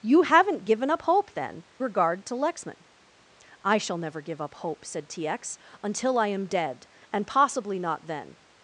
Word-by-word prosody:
"You 295 +11 +8
haven't 335 - +6
given 220 +6 +2
up 325 0 +1
hope, 400 +6 +3
then, - - -7 0.2
regard 195 -7 +1
to 245 - -5
Lexman?" 305 +6 -4 0.8
"I 210 +2 +5
shall 200 -3 -3
never 160 -2 -7
give 160 +1 -9
up 145 - -8
hope," 160 -3 -7
said 150 - -8
T. 165 -2 -7
X, 225 +10 -5 0.2
"until 235 +5 0
I 220 -2 +4
am 195 -1 -3
dead, 160 -10 -2 0.3
and 205 0 0
possibly 255 -8 +2
not 165 -4 -3
then." - - -9
205 Hz, 180 wpm, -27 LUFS, 170-265 Hz, 0.8 s, You